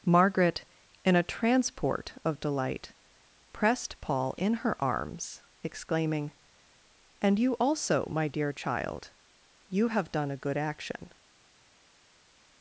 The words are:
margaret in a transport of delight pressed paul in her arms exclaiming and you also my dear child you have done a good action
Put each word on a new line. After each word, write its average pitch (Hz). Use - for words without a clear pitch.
margaret 180
in 185
a 175
transport -
of 156
delight 135
pressed -
paul 131
in 208
her -
arms -
exclaiming 156
and 202
you 247
also 233
my 156
dear 147
child -
you 208
have 208
done 143
a 139
good 143
action 151